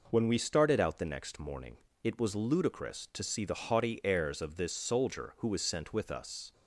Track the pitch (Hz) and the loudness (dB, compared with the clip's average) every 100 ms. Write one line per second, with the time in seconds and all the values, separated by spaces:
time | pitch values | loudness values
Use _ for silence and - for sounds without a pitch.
0 | - 117 113 117 - 151 151 131 85 - | 2 2 4 2 2 4 6 6 2 0
1 | 85 69 - - 73 69 64 58 _ _ | -4 -4 -8 -10 -8 -8 -10 -16 _ _
2 | 113 - 113 104 113 165 160 - 60 - | -4 0 0 0 2 2 2 -2 -8 -8
3 | - - 101 - 98 85 - 113 117 110 | -12 -8 -4 -4 -2 -4 2 2 2 0
4 | 98 92 76 73 80 78 85 - - 120 | 2 4 2 -2 -6 -2 -2 -2 0 2
5 | 123 - - - 117 95 - 85 76 107 | 2 -2 -10 -4 -2 0 0 -4 -2 -4
6 | - 62 - - - _ | -2 -8 -8 -12 -14 _